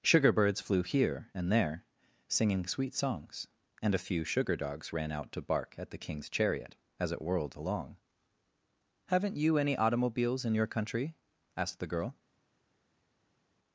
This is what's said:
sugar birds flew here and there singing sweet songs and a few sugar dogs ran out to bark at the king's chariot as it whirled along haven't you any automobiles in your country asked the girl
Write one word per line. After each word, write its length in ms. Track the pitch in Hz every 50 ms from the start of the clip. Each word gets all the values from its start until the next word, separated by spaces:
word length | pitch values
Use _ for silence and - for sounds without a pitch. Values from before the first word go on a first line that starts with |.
| -
sugar 280 | - - 160 131 123
birds 280 | 92 107 104 101 101 -
flew 220 | - - 101 92
here 480 | 87 - - 139 123 82 71 67 - -
and 200 | _ 95 87 87
there 340 | 107 117 92 78 78 85 _ _ _ _ _ _ _ _ _
singing 380 | _ - - 117 104 98 95 87
sweet 300 | - - - 135 123 -
songs 520 | - - 135 110 76 73 - - - - _ _ _ _ _ _ - -
and 100 | 107 95
a 80 | 92
few 220 | - - 95 82 80
sugar 320 | - - 131 135 - 87
dogs 400 | 71 73 71 73 78 - - -
ran 180 | 80 78 78
out 220 | 76 76 - - -
to 80 | 87
bark 340 | 78 - 80 73 65 _ -
at 140 | - 90 -
the 60 | -
king's 320 | - - - 78 76 - -
chariot 480 | - - 110 104 82 67 60 - - _ _ _ _ _
as 100 | 90 82
it 100 | 85 -
whirled 360 | 76 82 92 87 76 71 -
along 400 | 73 78 90 104 92 69 69 87 _ _ _ _ _ _ _ _ _ _ _ _ _ _ _ _ _ _ _ _ _ _
haven't 280 | - 180 185 196 202 -
you 220 | 147 151 160 160
any 200 | 147 143 143 139
automobiles 680 | - 110 113 120 120 123 123 113 123 120 120 127 131 120
in 100 | 117 110
your 120 | 110 110
country 500 | 107 - 113 107 - - 117 135 160 160 _ _ _ _ _ _ _ _
asked 240 | 85 90 - - _
the 60 | 92
girl 280 | 80 87 82 90 120 143 _ _ _ _ _ _ _ _ _ _ _ _ _ _ _ _ _ _ _ _ _ _ _ _ _ _ _ _ _ _ _